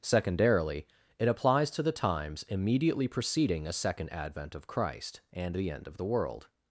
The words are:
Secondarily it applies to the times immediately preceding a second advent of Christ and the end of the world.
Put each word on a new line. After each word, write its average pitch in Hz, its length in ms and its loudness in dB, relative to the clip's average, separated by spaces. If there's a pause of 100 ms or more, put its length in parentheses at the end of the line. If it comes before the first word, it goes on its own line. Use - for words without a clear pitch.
Secondarily 90 840 2 (320)
it 113 80 4
applies 135 440 4
to 160 120 -4
the 156 80 2
times 76 580 -2
immediately 127 580 2
preceding 107 600 0
a 82 60 -4
second 90 360 -2
advent 76 460 -8
of 76 100 -10
Christ - 560 -6 (100)
and 87 220 -4
the 92 160 -2
end 71 180 -8
of - 100 -12
the 92 80 -4
world. 95 420 -2 (240)